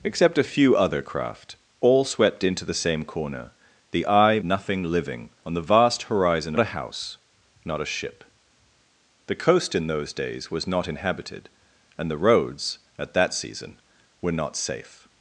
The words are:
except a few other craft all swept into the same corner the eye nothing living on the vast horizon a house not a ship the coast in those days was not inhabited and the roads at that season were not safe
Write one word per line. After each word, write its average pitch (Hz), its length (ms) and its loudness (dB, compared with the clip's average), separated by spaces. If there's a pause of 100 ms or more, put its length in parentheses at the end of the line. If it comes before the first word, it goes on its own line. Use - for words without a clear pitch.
except 170 360 4
a 135 40 4
few 135 320 6
other 76 280 2
craft - 540 -8 (220)
all 131 260 6
swept - 380 2
into 92 220 0
the 87 80 -6
same 80 320 -2
corner 69 460 -8 (400)
the 87 160 -2
eye 107 360 6
nothing 95 400 -2
living 71 460 -4 (160)
on 82 80 -6
the 82 140 -4
vast 117 360 4
horizon 85 540 0
a 113 160 0
house - 440 -10 (460)
not 78 160 -4
a 73 60 -4
ship - 380 -10 (1040)
the 101 80 -4
coast - 400 2
in 82 100 0
those 76 260 -4
days 64 380 -8
was 82 160 -6
not 90 220 -2
inhabited 87 600 -8 (500)
and 82 100 -4
the 78 80 -4
roads 76 640 0 (180)
at 71 160 -8
that 90 180 2
season - 460 -12 (440)
were 87 100 -2
not 78 240 -4
safe - 520 -10 (120)